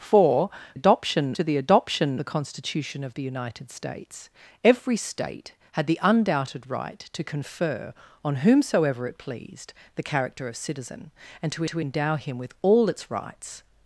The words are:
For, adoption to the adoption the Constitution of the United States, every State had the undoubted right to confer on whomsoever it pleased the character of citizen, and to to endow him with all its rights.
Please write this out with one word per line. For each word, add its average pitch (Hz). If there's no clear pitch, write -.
For, 170
adoption 143
to -
the 156
adoption 139
the 147
Constitution 143
of 123
the 143
United 131
States, -
every 240
State -
had 156
the 165
undoubted 165
right -
to 165
confer 139
on 143
whomsoever 156
it -
pleased -
the -
character 131
of 113
citizen, 139
and 156
to 165
to 160
endow 151
him 139
with 123
all 214
its -
rights. -